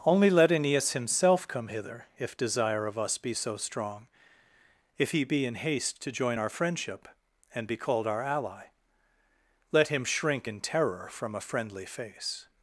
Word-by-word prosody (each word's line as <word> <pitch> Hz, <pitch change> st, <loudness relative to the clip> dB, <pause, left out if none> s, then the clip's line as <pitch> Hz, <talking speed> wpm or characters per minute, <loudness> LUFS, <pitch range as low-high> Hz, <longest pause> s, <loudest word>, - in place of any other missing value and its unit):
Only 195 Hz, +5 st, +7 dB
let 165 Hz, -1 st, +8 dB
Aeneas 145 Hz, -4 st, +3 dB
himself 180 Hz, +9 st, +4 dB
come 115 Hz, -, -6 dB
hither, 105 Hz, -1 st, -9 dB
if -, -, -6 dB
desire 110 Hz, -2 st, 0 dB
of 105 Hz, +1 st, -6 dB
us 105 Hz, -3 st, 0 dB
be 120 Hz, -, -5 dB
so 110 Hz, -1 st, -3 dB
strong, 105 Hz, +2 st, -6 dB, 0.9 s
if -, -, +1 dB
he 155 Hz, -5 st, +2 dB
be 140 Hz, 0 st, +1 dB
in 120 Hz, -2 st, -4 dB
haste 145 Hz, -3 st, -2 dB
to 140 Hz, -, -5 dB
join 120 Hz, -1 st, 0 dB
our 110 Hz, -1 st, -2 dB
friendship 170 Hz, -1 st, -3 dB, 0.5 s
and 115 Hz, -2 st, -5 dB
be 115 Hz, -, -3 dB
called 110 Hz, 0 st, -1 dB
our 110 Hz, +1 st, -1 dB
ally. 145 Hz, +1 st, -3 dB, 1.1 s
Let 155 Hz, -1 st, +7 dB
him 140 Hz, -4 st, -1 dB
shrink 135 Hz, -1 st, 0 dB
in 105 Hz, -3 st, -8 dB
terror 95 Hz, -, -1 dB
from 115 Hz, -3 st, -7 dB
a -, -, -4 dB
friendly 95 Hz, -5 st, -5 dB
face. -, -, -7 dB
120 Hz, 170 wpm, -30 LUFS, 110-150 Hz, 1.1 s, let